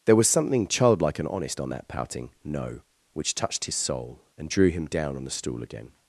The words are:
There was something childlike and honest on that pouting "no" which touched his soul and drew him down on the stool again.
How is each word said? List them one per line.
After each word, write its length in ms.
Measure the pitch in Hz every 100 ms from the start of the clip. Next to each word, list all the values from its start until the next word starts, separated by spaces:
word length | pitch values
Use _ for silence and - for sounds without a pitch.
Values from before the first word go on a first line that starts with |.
There 100 | -
was 120 | 110 110
something 400 | 170 151 127 95
childlike 520 | - 123 98 78 -
and 80 | 78
honest 320 | 98 71 -
on 120 | 67
that 180 | 64 -
pouting 420 | 67 62 64 62 _
"no" 360 | 76 73 62 60 _ _ _
which 220 | - 76
touched 300 | - - -
his 100 | -
soul 480 | - - 65 60 - _ -
and 120 | 78
drew 220 | - 92
him 180 | 82 78
down 280 | 85 76
on 80 | 67
the 60 | 65
stool 320 | - - 60
again. 300 | 58 55 55 _